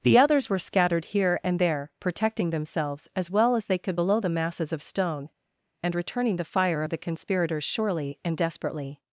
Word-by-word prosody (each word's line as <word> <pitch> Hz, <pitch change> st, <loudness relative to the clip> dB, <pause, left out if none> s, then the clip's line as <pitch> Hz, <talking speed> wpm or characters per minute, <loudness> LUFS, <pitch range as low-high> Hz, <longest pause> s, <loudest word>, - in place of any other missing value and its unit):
The -, -, +8 dB
others 280 Hz, +1 st, +6 dB
were 195 Hz, -, +2 dB
scattered 180 Hz, -2 st, +2 dB
here 190 Hz, -3 st, +2 dB
and 180 Hz, -1 st, 0 dB
there, 155 Hz, -5 st, +1 dB
protecting 190 Hz, 0 st, 0 dB
themselves 155 Hz, -2 st, -3 dB
as 185 Hz, -3 st, -1 dB
well 225 Hz, +5 st, +4 dB
as 225 Hz, -3 st, -2 dB
they 190 Hz, -, +2 dB
could 180 Hz, 0 st, -5 dB
below 190 Hz, +6 st, +2 dB
the 190 Hz, -, -1 dB
masses 165 Hz, -1 st, -2 dB
of 155 Hz, -2 st, -3 dB
stone, 155 Hz, -7 st, -2 dB, 0.5 s
and 175 Hz, 0 st, -1 dB
returning 220 Hz, +4 st, -1 dB
the 175 Hz, -, -3 dB
fire 175 Hz, -3 st, +1 dB
of 155 Hz, -, -3 dB
the 165 Hz, -, -3 dB
conspirators 165 Hz, -2 st, -2 dB
surely 165 Hz, -11 st, -1 dB
and 170 Hz, -2 st, -2 dB
desperately. 150 Hz, -4 st, -3 dB
175 Hz, 190 wpm, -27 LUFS, 160-195 Hz, 0.5 s, The